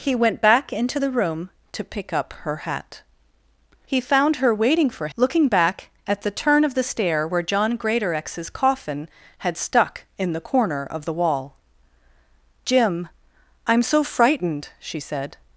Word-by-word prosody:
He 270 -3 0
went 230 -1 +2
back 230 +5 +5
into 250 +5 -1
the 275 -1 0
room 175 -7 -2 0.2
to - - -5
pick - - -9
up - - -2
her - - -4
hat. - - -8 0.8
He 265 -2 0
found 280 +4 +3
her 255 -2 +3
waiting 260 +8 +3
for 155 -10 -7
looking 290 +6 +3
back, 185 -6 +2 0.2
at 205 0 -1
the 205 - -2
turn 295 +7 +4
of 290 -4 -1
the 260 - +1
stair 175 -11 0
where 175 +2 -1
John 210 +6 0
Greatorex's 185 -8 -2
coffin 160 - -1 0.3
had 175 -3 -3
stuck 235 +6 +1
in 185 -3 -1
the 165 - -4
corner 170 - 0
of 160 +2 -8
the 165 - -3
wall. 150 -5 -1 1.1
"Jim 215 -9 +2 0.6
I'm 230 +1 +5
so 300 +5 +4
frightened," 235 - +1
she 160 - -7
said. 140 -1 -7
220 Hz, 160 wpm, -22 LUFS, 165-255 Hz, 1.1 s, back